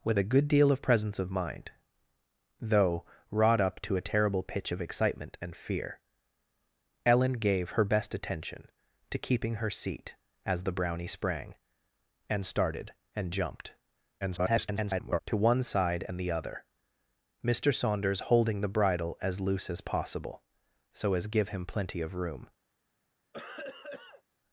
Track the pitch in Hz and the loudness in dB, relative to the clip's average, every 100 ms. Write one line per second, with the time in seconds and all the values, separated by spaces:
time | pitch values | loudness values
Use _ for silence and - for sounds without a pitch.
0 | 113 107 101 131 147 143 143 131 - 117 | 2 2 4 4 4 6 6 4 4 2
1 | 104 101 92 92 82 50 - _ _ _ | 2 -2 -2 -2 -4 -6 -14 _ _ _
2 | _ _ _ _ _ _ 110 107 95 85 | _ _ _ _ _ _ 2 4 4 2
3 | - - _ 107 110 113 95 - - 92 | -6 -20 _ 4 4 6 2 0 -2 -2
4 | - 107 107 95 - 98 - 90 85 - | 2 2 2 0 -2 -6 -4 -4 -4 0
5 | 110 - 76 - 87 82 - 92 - - | 0 0 -10 -8 -10 -10 -4 -4 -4 -10
6 | _ _ _ _ _ _ _ _ _ _ | _ _ _ _ _ _ _ _ _ _
7 | 120 123 131 123 107 95 87 - 101 107 | 4 4 4 2 2 2 2 0 4 2
8 | - 98 - 85 - - - _ _ _ | 0 -6 -4 -6 -6 -12 -16 _ _ _
9 | _ - - 123 117 113 110 - - 78 | _ -6 0 0 0 -2 -2 -2 -2 -4
10 | - - _ _ - 87 92 90 87 85 | -10 -20 _ _ -2 -2 0 0 -2 -2
11 | 87 - 95 78 58 - _ _ _ _ | -6 -4 -2 -4 -8 -16 _ _ _ _
12 | _ _ _ 107 95 - 87 71 - - | _ _ _ 0 0 2 2 0 -10 -16
13 | _ - 90 92 80 - - - _ _ | _ -6 -2 -2 -2 -4 -16 -18 _ _
14 | _ _ 95 90 95 117 - 104 104 95 | _ _ -4 -2 2 2 0 -2 0 -2
15 | - 87 - 104 110 127 123 101 90 87 | 0 -4 0 2 4 2 0 0 0 -2
16 | - 90 87 82 60 53 _ _ _ _ | -4 -4 -2 -2 -4 -12 _ _ _ _
17 | _ _ _ _ 117 120 147 123 113 104 | _ _ _ _ 0 2 2 2 0 0
18 | 98 98 - 120 113 104 101 104 98 87 | 0 -2 4 4 4 0 -2 2 2 2
19 | 85 - 95 92 95 95 - 87 - 90 | -4 -4 -4 -2 -2 -2 -2 -6 -4 -4
20 | - 85 71 - _ _ _ _ _ - | -2 -6 -8 -12 _ _ _ _ _ -4
21 | 104 90 104 107 101 95 90 107 92 87 | 0 0 0 0 0 -4 -4 -4 -4 -4
22 | 80 90 87 69 - _ _ _ _ _ | -6 -4 -6 -6 -14 _ _ _ _ _
23 | _ _ _ - - - 285 - - - | _ _ _ -16 -14 -12 -12 -14 -16 -16
24 | - - _ _ _ | -18 -20 _ _ _